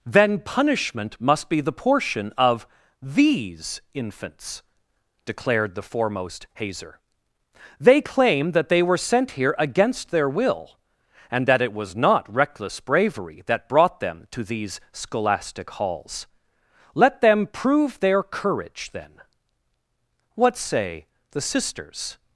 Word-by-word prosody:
"Then 205 - +5
punishment 245 - -1
must 145 +5 +1
be 155 -2 +1
the 160 +2 -3
portion 240 - 0
of 120 -3 +3 0.4
these 135 - 0
Infants," 115 -8 -10 0.6
declared 110 -7 -2
the 105 - -8
foremost 100 -5 -5
hazer. 100 -6 -10 0.8
"They 260 +4 +8
claim 215 - +2
that 170 0 +1
they 175 -1 +5
were 180 +1 +3
sent 245 +7 +1
here 135 -2 0
against 195 - +1
their 160 -4 +1
will 135 - -2 0.5
and 125 +2 -2
that 130 -1 +6
it 125 - 0
was 105 -3 -9
not - - +2
reckless - - -2
bravery - - -1
that - - -2
brought - - +4
them 85 0 -7
to 120 - -7
these 110 -3 -7
scholastic - - -4
halls. - - -7 0.7
Let 260 +2 +5
them 210 -3 +6
prove 285 +1 0
their 195 0 +3
courage 195 +1 -5
then - - -15 1.1
what 245 +1 +3
say 85 - -4 0.2
the - - -6
Sisters?" - - -4
145 Hz, 125 wpm, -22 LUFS, -, 1.1 s, They